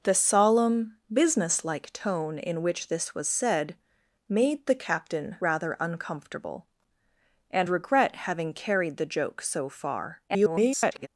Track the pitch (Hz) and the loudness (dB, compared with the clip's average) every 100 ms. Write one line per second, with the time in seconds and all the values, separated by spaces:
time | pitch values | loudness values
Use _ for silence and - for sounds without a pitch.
0 | - 190 - 202 214 226 233 233 220 - | 2 2 4 6 6 6 4 0 -2 -10
1 | _ 220 330 240 170 - 160 151 - - | _ 2 4 2 0 0 -2 -6 -8 -6
2 | 208 175 156 156 - 165 170 170 - 165 | -4 -2 -4 -6 -4 -2 -2 -2 -4 -4
3 | - - 147 - 247 165 151 - _ _ | -4 -6 -4 -2 0 0 -2 -10 _ _
4 | _ _ _ 208 262 294 - 262 - 160 | _ _ _ 2 2 2 0 0 0 -4
5 | - 160 147 170 175 160 165 - 170 170 | -2 -6 -6 -4 -2 0 -2 -4 -4 -4
6 | - 156 - - 78 - _ _ _ _ | -8 -8 -8 -10 -10 -12 _ _ _ _
7 | _ _ _ _ _ 185 180 180 - 269 | _ _ _ _ _ -2 0 -2 2 4
8 | 233 - - 170 160 156 - 196 170 143 | 4 0 -6 -4 -4 -6 -2 0 0 -2
9 | 156 165 143 - - 170 135 - 147 113 | -4 -2 -4 -4 -6 -4 -6 -6 -6 -6
10 | 87 - _ 196 208 190 240 269 226 - | -8 -12 _ 2 2 4 2 2 -2 -2
11 | - | -14